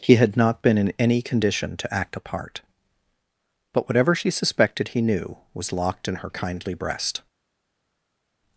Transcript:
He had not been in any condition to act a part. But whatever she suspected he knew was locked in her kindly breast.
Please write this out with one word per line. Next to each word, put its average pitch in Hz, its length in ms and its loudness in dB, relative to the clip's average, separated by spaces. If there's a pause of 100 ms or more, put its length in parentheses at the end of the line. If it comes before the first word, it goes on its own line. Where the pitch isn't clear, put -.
He 127 140 8
had 110 200 4
not 117 280 2
been 110 160 4
in 98 180 2
any 120 240 2
condition 104 540 -2
to - 180 -8
act 98 220 -6
a 92 60 -8
part. - 400 -10 (1120)
But - 160 -2
whatever 127 260 4
she - 160 -2
suspected - 580 0
he 123 120 -2
knew 95 360 -2 (160)
was - 200 -8
locked 90 340 -4
in 95 100 -6
her 85 140 -12
kindly 90 420 -6
breast. - 480 -8 (1400)